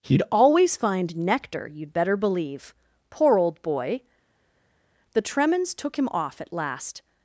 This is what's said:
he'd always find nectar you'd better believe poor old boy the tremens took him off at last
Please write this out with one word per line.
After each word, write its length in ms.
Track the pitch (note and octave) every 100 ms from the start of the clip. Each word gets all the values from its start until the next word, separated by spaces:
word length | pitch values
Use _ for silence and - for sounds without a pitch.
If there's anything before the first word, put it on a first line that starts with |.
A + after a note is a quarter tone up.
he'd 220 | - C3 -
always 460 | G#3+ C4 D#4+ F4+ -
find 380 | G#3+ F#3 F3
nectar 540 | E3 E3+ C4 - D#3+ -
you'd 220 | D3+ D3+
better 240 | E3+ F3 G3
believe 560 | G#3 F3+ D3+ C#3 - _ _ _ _
poor 260 | - D4+ G#3
old 240 | E3+ D#3+
boy 400 | E3 C#3 B2+ B3+ _ _ _ _ _ _ _ _ _ _ _
the 80 | A3+
tremens 520 | G#3+ C#4 D4+ F4+ F4+
took 240 | - C#4+ -
him 120 | C4
off 300 | F3 D3 -
at 100 | -
last 500 | E3+ D3 C3 - - _ _